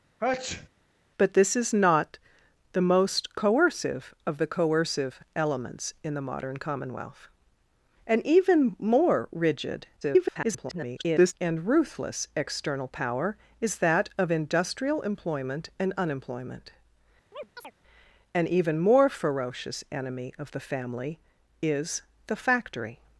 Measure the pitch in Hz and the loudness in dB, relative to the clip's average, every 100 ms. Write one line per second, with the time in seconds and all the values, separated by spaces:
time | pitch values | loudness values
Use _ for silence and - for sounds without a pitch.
0 | _ _ 240 254 - - - _ _ _ | _ _ -2 -2 -4 -12 -14 _ _ _
1 | _ - 196 190 196 247 233 208 190 156 | _ 0 4 6 4 2 0 4 6 4
2 | - - _ _ _ _ _ 190 180 185 | 2 -12 _ _ _ _ _ 0 4 4
3 | 196 - - - 208 240 349 - 139 131 | 4 -2 -6 -2 2 4 2 2 -6 -6
4 | - _ - 147 156 - 160 156 165 - | -10 _ -8 -4 -4 0 2 2 0 -2
5 | 135 - - 170 151 131 113 - - - | -4 -8 -8 -2 0 -2 -6 -10 -12 -10
6 | 156 143 135 139 135 135 160 139 131 117 | -6 -6 -6 -6 -8 -8 -6 -6 -6 -10
7 | - - - _ _ _ _ _ _ _ | -12 -14 -20 _ _ _ _ _ _ _
8 | - 226 - 349 370 330 247 180 202 240 | 0 0 6 4 6 4 4 0 2 4
9 | 339 143 117 165 165 151 - - - _ | 6 2 0 0 0 0 -6 -8 -12 _
10 | 147 359 - - 226 - 131 175 123 127 | 2 2 2 -2 -4 -4 -8 -8 -8 -4
11 | 170 160 180 - 175 165 175 311 285 - | 0 4 4 4 -2 -2 2 2 2 -4
12 | - - - - - - 160 139 131 - | -8 -8 -6 -4 -4 -4 -4 -4 -6 -4
13 | 127 123 180 208 _ _ 226 - 175 165 | -4 -2 -4 -6 _ _ -4 2 4 4
14 | 208 - 170 165 151 165 180 - 262 302 | 2 -2 0 0 2 0 0 -4 -2 -2
15 | 208 202 175 147 131 143 - - 190 185 | -4 -4 -4 -4 -4 -6 -10 -4 -4 -2
16 | 175 139 - 123 123 120 - _ _ _ | -2 -4 -6 -10 -10 -14 -18 _ _ _
17 | _ _ _ 480 - - 262 _ _ _ | _ _ _ -18 -16 -18 -20 _ _ _
18 | _ _ _ 180 170 180 170 156 185 254 | _ _ _ -2 0 0 0 0 4 4
19 | 277 - 156 139 123 - 131 - - 143 | 4 0 -2 -2 -4 -8 -10 -12 -10 -8
20 | 131 127 127 - 147 143 - 139 123 120 | -8 -8 -10 -12 -12 -10 -6 -6 -6 -8
21 | 131 165 _ _ _ _ 160 143 160 - | -8 -10 _ _ _ _ -2 -2 -4 -8
22 | _ _ - 220 - 247 - 123 110 123 | _ _ -10 -4 0 0 -2 -10 -10 -12
23 | _ | _